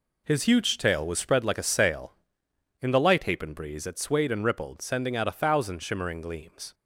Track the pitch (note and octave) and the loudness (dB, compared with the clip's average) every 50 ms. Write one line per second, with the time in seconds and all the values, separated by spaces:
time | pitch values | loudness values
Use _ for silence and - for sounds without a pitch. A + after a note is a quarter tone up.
0 | _ _ _ _ _ - D3+ C#3 - A#3 A#3+ A#3+ G3+ - - - - A2+ F2+ D2+ | _ _ _ _ _ -2 0 2 4 4 4 4 4 0 -2 2 2 2 2 2
1 | D2+ E2+ F2 - - - C#3 C3 A2+ G#2+ F#2+ - F#2 - - - A2 F2+ D2+ C2+ | 0 -2 -2 -4 2 2 2 2 2 0 -2 0 -2 -2 2 4 4 4 2 -2
2 | B1+ - _ _ _ _ _ _ _ _ _ _ _ _ _ _ - B2+ B2+ C3 | -10 -14 _ _ _ _ _ _ _ _ _ _ _ _ _ _ -2 2 2 4
3 | D3 F3+ F#3+ E3 - - F2 - - D#2 D2+ - D#2+ D2 D2+ D2+ D2 F#2 F2 - | 6 4 4 4 2 -2 -2 -2 -4 -10 -8 -10 -8 -8 -8 -8 -8 -8 -6 -6
4 | - - C#3+ D3 D3+ C3+ A2+ G#2 G#2 A#2 A2+ - D#2 C2+ - - - - C3 B2+ | -4 -2 0 0 0 0 -2 0 0 -2 -2 -2 -6 -10 -10 -14 -6 -4 -4 -2
5 | B2+ B2+ B2 A#2 A2 G#2 - - D#3 D#3 D#3 D3 A#2+ G2 F2+ E2 - - G#2+ F#2+ | -2 -2 -2 0 -2 -2 -2 0 0 2 2 2 0 -2 -6 -8 -6 -4 -4 -2
6 | F2+ F2 E2 E2 D#2+ E2+ E2+ D#2+ D#2+ E2 _ - - - _ _ _ | -2 -4 -4 -6 -6 -8 -8 -8 -10 -16 _ -16 -16 -16 _ _ _